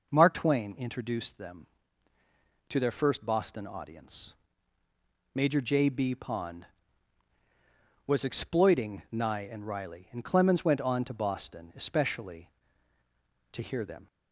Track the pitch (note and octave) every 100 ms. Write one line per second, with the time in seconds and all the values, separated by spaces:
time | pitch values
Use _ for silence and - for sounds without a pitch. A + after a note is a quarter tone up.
0 | _ D3 E3+ - D#3+ C3+ G#2 G2 B2 B2
1 | A2+ A#2 - - F2+ F2 D2 _ _ _
2 | _ _ _ _ _ _ _ C#3 B2 -
3 | D3 C3 A2+ A2 G2+ A2+ G2 G2 D#2 E2
4 | - - - _ _ _ _ _ _ _
5 | _ _ _ C3+ C#3 C#3+ A#2+ C#3+ C#3+ C3
6 | C3 B2+ - G#2+ E2+ E2+ - _ _ _
7 | _ _ _ _ _ _ _ _ _ _
8 | - C#3+ C3 - - E3+ G3 D3+ G#2+ G2
9 | - A2+ A2+ G#2 G2+ A2 G#2 G2+ F#2 E2+
10 | F#2 A#2+ - F#3 F#3 F3+ E3 C#3+ B2+ B2+
11 | B2 A2 G#2 F#2+ - E2+ E2 - - D#3+
12 | C#3 - G2 E2+ E2+ _ _ _ _ _
13 | _ _ _ _ _ - A2+ B2+ F#2+ D#2
14 | F2 _ _